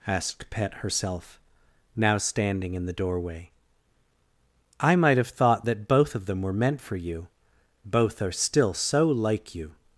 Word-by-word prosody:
asked - - -3
Pet - - -5
herself, 90 -3 -4 0.6
now 105 -2 +3
standing 100 -3 -2
in 90 -1 -5
the 90 - -6
doorway. 90 -2 -5 1.3
'I 165 +5 +5
might 150 -7 +6
have 125 0 +1
thought 120 -2 +2
that 110 -3 -3
both 145 +2 +4
of 105 -6 -6
them 95 -2 -4
were 95 0 -4
meant 125 +7 0
for 105 -7 -8
you, 85 0 -9 0.6
both 110 +1 +1
are 95 -3 -2
still 115 - +2
so 150 - +2
like 110 - -1
you. 80 -2 -11
105 Hz, 155 wpm, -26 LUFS, 90-125 Hz, 1.3 s, might